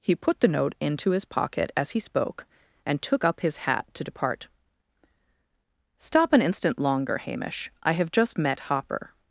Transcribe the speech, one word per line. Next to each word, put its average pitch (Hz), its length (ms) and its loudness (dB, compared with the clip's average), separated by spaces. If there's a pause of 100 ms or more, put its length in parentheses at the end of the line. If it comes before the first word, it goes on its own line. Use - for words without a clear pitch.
He 175 120 4
put - 240 -2
the 233 80 6
note 143 340 2
into 147 300 0
his 185 140 0
pocket, - 520 -2
as 143 140 -2
he 226 80 -2
spoke, - 480 -4 (380)
and 143 160 0
took - 220 0
up 170 180 0
his - 280 -2
hat - 240 0
to - 100 -8
depart. - 440 -4 (1500)
"Stop - 340 2
an 262 80 8
instant 156 380 0
longer, 135 400 0
Hamish. - 500 -8 (140)
I 160 80 2
have 165 180 0
just 233 260 2
met 139 260 0
Hopper." - 520 -4 (160)